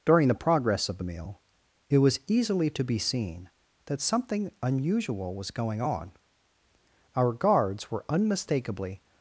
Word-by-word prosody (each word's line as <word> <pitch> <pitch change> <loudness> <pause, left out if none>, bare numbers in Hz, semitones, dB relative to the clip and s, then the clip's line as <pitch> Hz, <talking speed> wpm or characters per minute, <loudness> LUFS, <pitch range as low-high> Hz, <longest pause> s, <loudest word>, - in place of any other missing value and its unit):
During 160 -3 +7
the 125 - +4
progress 125 -14 +2
of 100 - -7
the 90 - -7
meal, 90 +2 -9 0.5
it 140 - +6
was 135 -1 +5
easily 205 -8 +2
to 135 - -3
be 120 -3 -1
seen 95 -8 -2 0.4
that 140 -1 -4
something 210 - +1
unusual 130 - -1
was 100 +2 -6
going 115 -1 -4
on. 125 - -3 1.0
Our 125 -1 +2
guards 115 - +2
were 110 - -5
unmistakably 140 - -1
125 Hz, 145 wpm, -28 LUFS, 100-165 Hz, 1.0 s, During